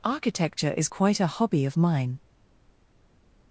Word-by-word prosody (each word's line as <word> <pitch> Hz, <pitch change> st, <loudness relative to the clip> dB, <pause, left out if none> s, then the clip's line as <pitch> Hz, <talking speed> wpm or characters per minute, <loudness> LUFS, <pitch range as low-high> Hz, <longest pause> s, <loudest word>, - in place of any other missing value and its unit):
Architecture 200 Hz, -, -1 dB
is 155 Hz, -1 st, +1 dB
quite 200 Hz, +4 st, +1 dB
a 185 Hz, -, +3 dB
hobby 170 Hz, -4 st, 0 dB
of 135 Hz, +3 st, -5 dB
mine." 140 Hz, -7 st, +1 dB
165 Hz, 120 wpm, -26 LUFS, 145-200 Hz, -, a